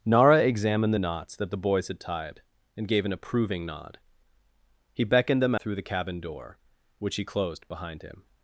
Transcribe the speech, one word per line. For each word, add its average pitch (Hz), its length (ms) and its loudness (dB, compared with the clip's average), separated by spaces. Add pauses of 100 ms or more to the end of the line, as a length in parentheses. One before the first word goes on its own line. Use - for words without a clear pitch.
Nara 127 360 8
examined 110 540 2
the 107 60 2
knots 85 380 -4
that 95 160 -6
the 98 60 -4
boys 95 320 0
had 92 100 -8
tied 80 420 -8 (360)
and 107 120 -6
gave 104 160 2
an 101 80 -2
approving 98 520 -2
nod. 76 340 -12 (960)
He 123 100 -4
beckoned 123 400 2
them 127 140 2
through 104 180 -2
the 98 60 -4
cabin 90 400 -6
door, 71 380 -12 (400)
which 101 180 -4
he 101 80 -4
closed 92 420 -4
behind 85 340 -10
him. - 240 -18 (180)